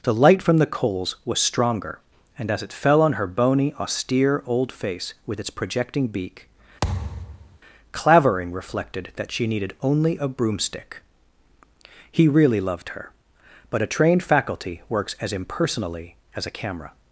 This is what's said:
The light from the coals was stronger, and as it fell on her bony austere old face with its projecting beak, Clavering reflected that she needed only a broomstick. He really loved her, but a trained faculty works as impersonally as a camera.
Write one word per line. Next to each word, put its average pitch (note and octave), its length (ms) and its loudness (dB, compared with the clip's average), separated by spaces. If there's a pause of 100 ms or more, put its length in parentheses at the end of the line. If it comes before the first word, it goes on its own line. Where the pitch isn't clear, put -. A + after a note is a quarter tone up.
The A#2+ 120 0
light E3 260 4
from E3 160 4
the D3+ 80 4
coals F#2+ 600 -4
was A#2 140 -2
stronger, A2+ 600 -2 (380)
and A2 120 -6
as G#2+ 140 -2
it G2 100 -14
fell D3+ 300 4
on D3+ 100 2
her G#2+ 140 -2
bony C3+ 480 2
austere C3+ 720 -2
old B2 240 0
face F#2 420 -8 (140)
with G#2 120 -6
its - 120 -8
projecting B2 560 -4
beak, G2+ 420 -8 (1400)
Clavering A#2 600 4
reflected F#2 640 -8
that - 160 -8
she A#2+ 140 -2
needed G#2 340 -2
only D#3 380 2
a C#3+ 100 -4
broomstick. A2 720 -4 (1120)
He E3 160 6
really C3+ 320 6
loved F#2 300 -4
her, - 220 -14 (580)
but A2+ 100 -2
a G#2+ 60 2
trained F3 360 4
faculty F#2+ 680 0
works G#2 320 -2
as G#2 100 -4
impersonally F2+ 840 -4 (180)
as G2 120 -8
a F2 40 -8
camera. E2+ 420 -10 (180)